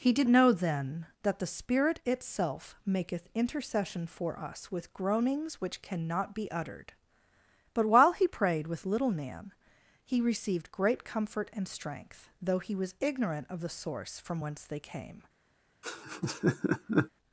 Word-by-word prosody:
He 250 -1 +6
did 275 +1 +4
know 250 0 +10
then 160 - -2 0.2
that 200 -1 +1
'the 185 - -2
Spirit 270 - +1
itself 250 +1 -2
maketh 180 -2 -2
intercession 230 - -1
for 170 -1 -5
us - - -10
with 175 -3 -7
groanings 250 +11 0
which 185 0 -5
cannot 185 +3 -3
be 215 -2 -4
uttered;' 165 -1 -7 0.8
but 225 -2 +3
while 255 +9 +10
he 370 +1 +3
prayed 170 - 0
with 165 +2 -6
little 230 +7 +2
Nan, 165 - -6 0.5
he 250 -2 +2
received 200 -7 -1
great 205 +5 +1
comfort 215 -2 -3
and 200 -4 -4
strength, 145 -5 -10
though 185 0 +1
he 205 +3 -5
was 190 -1 -3
ignorant 245 - -1
of 180 -2 -7
the 170 - -4
source - - -7
from 165 -3 -5
whence 150 0 -7
they 150 0 -7
came. - - -12
195 Hz, 145 wpm, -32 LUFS, 170-240 Hz, 0.8 s, know